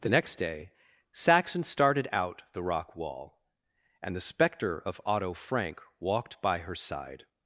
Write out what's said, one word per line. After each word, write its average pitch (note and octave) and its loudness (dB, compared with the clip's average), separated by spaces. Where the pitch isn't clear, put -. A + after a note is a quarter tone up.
The - -2
next C#3+ 4
day D#2+ -6
Saxon F3 4
started C#3 2
out F2+ -2
the F2+ -6
Rock E2 -2
Wall, D2 -10
and F2+ -4
the F#2 -4
specter A2+ 0
of - -6
Otto G2 0
Frank F#2 -4
walked G2+ -2
by F#2 2
her F2 -8
side. C#2 -6